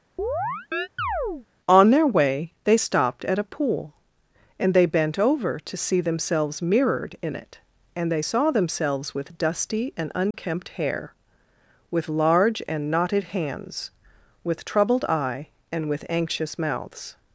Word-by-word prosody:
On 195 +4 +10
their 300 +4 +6
way 155 - +2
they 215 +2 +7
stopped 125 - +2
at 190 - 0
a 205 - 0
pool 215 - -3 0.7
and 190 0 +2
they 180 -1 +7
bent 155 -1 0
over 235 -1 +2
to 155 +5 -10
see 185 0 +1
themselves 160 -3 -1
mirrored 220 +10 +1
in - - -4
it, - - -13 0.4
and 170 -1 -1
they 155 -2 0
saw 235 - +2
themselves 155 - -1
with 140 +5 -8
dusty 215 - -1
and 160 -2 -4
unkempt 180 -2 -3
hair, - - -4 0.8
with 165 -2 -1
large 165 +8 +3
and 150 -1 -3
knotted 180 +5 +1
hands, 170 -7 -6 0.5
with 170 -1 -4
troubled 240 +5 +2
eye, 145 -2 -2 0.2
and 160 -2 -4
with 145 0 -3
anxious 165 -2 -2
mouths. 155 -6 -5
170 Hz, 135 wpm, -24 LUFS, 155-200 Hz, 0.8 s, On